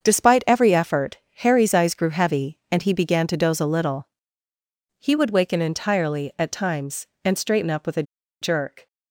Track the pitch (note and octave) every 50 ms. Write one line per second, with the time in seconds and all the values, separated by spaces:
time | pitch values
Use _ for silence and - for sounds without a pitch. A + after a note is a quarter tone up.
0 | _ G#3+ G#3 - - A#3+ B3 B3+ - - A#3+ - B3 G#3+ F3+ E3 E3+ - E3+ C#3+
1 | C#3 - - _ _ _ _ - - A#3+ B3 A#3+ A3 G3+ - F3+ E3+ E3+ - -
2 | E3+ D#3+ D3+ E3+ F3+ E3+ D#3+ C#3 C3+ C#3 - _ _ _ F3 F3 - G3 F#3 F3
3 | F3 - F3 E3 E3 - F3 D3+ E3 D#3+ D#3+ - D#3+ D3 D#3 E3 D#3+ D3 C3+ C3+
4 | C3 _ _ _ _ _ _ _ _ _ _ _ _ _ _ _ _ _ _ _
5 | - - D4 D4+ D4+ A3 G3+ - F#3 - F#3 E3+ E3 D#3+ D#3+ - - G#3 G3+ F#3+
6 | E3 D3+ D3+ D3 C#3+ C3+ - - E3 D#3 - - G3+ F#3 D#3+ D3 C#3 C#3 - -
7 | - _ _ _ _ F#3+ F#3+ - - - G#3+ G#3+ E3+ E3 D#3 D3+ _ E3+ - E3
8 | D3+ _ _ _ _ _ _ _ - - E3+ D3+ C#3 - _ - _ _ _ _
9 | _ _